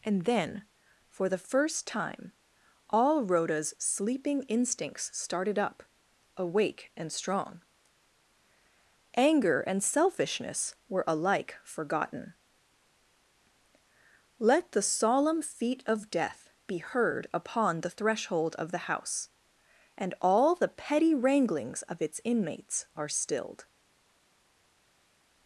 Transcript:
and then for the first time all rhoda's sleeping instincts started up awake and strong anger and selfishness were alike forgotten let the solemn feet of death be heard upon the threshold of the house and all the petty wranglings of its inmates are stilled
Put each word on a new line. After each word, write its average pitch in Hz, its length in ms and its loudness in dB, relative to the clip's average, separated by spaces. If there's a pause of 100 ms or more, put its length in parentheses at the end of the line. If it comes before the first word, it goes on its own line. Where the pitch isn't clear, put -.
and 196 220 0
then 202 400 0 (440)
for 190 200 -2
the 185 80 0
first 285 480 -2
time - 460 -6 (580)
all 269 340 4
rhoda's 165 540 0
sleeping 262 680 -2
instincts 226 720 -2
started 190 460 -2
up - 240 -4 (540)
awake 185 580 0
and 156 160 -8
strong 185 500 -4 (1500)
anger 247 460 6
and 196 220 -2
selfishness - 920 0 (120)
were 185 200 0
alike 165 560 0
forgotten - 720 -6 (2000)
let 262 320 4
the 202 120 0
solemn 285 580 2
feet 254 440 -4
of 214 260 -2
death - 380 -4 (180)
be 185 100 -6
heard - 560 -2
upon 170 480 0
the 175 80 -4
threshold 196 680 -2
of 165 140 -6
the 175 160 -6
house - 420 -6 (680)
and 185 240 -6
all 240 340 6
the 214 140 0
petty 320 440 2
wranglings 240 680 2
of - 180 -8
its 156 220 -4
inmates 220 640 -2 (100)
are 147 140 -6
stilled - 560 -4 (1800)